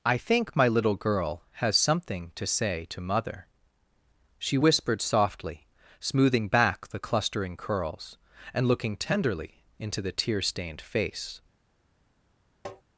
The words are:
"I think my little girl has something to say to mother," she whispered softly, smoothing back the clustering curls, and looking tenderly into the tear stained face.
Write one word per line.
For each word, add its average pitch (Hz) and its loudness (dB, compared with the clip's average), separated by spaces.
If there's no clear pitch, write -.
"I 123 2
think 226 0
my 127 6
little 110 4
girl 90 -2
has 110 0
something 95 0
to 101 -6
say 87 -2
to - -10
mother," 95 -4
she - -2
whispered 135 2
softly, 98 0
smoothing 123 2
back 117 2
the 104 -8
clustering 98 -2
curls, - -6
and 127 0
looking 117 2
tenderly 131 -2
into 107 -6
the 92 -2
tear 107 -2
stained 85 -6
face. - -4